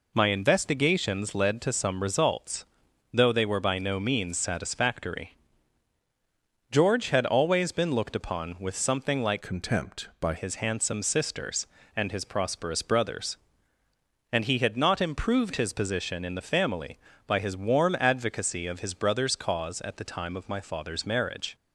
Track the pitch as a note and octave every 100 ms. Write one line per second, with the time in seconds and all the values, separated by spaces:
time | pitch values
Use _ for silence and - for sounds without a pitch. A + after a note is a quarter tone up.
0 | _ A#2 G#2 G2 G2 F#3 - C#3 C#3+ F#3
1 | - F#2+ G#2 G2 G2 A2 - A#2+ G2 F#2
2 | G2 G2 D3+ - - - - _ _ _
3 | _ A#2 B2 A2+ G#2+ G2+ F#2+ F#2 F#2+ G2
4 | G#2 C3 F2 E2+ - E2+ - - B2 -
5 | F2+ E2+ - _ _ _ _ _ _ _
6 | _ _ _ _ _ _ _ C#3 F3+ A#3+
7 | - C3 A#2+ A#2+ D#3+ F3+ F3+ - E3+ B2
8 | G#2 G#2 - F2 E2 F2 F#2+ - - C3+
9 | C3+ C#3 A2 G#2 - F2+ - G#2+ C2 -
10 | - _ E2 D#2+ F#2+ - A2 A2+ - G#2+
11 | - D#3 - - - - - - - -
12 | G2+ G2 - G#2 F#2 - E2+ D#2+ - A#2
13 | A2 - - - _ _ _ _ _ _
14 | _ _ _ A#2 G#2+ B2+ A#2 A2+ D#3+ F#3+
15 | F3 C#3 - B3+ A3 - G#2+ - G2 F#2
16 | - F2 F2+ F2+ - E3 F3+ F2 D2 -
17 | - - - G#2 G#2 F#2+ G2+ C3+ F3 F#3
18 | B2+ C3 A#2+ - G2 - F2 F2+ G2+ F2+
19 | G#2 A2 C3 - - E2+ E2 F2+ - -
20 | - - E2+ F#2 - G2 - E2 D#2 E2
21 | G2+ A#2 G2 - - - _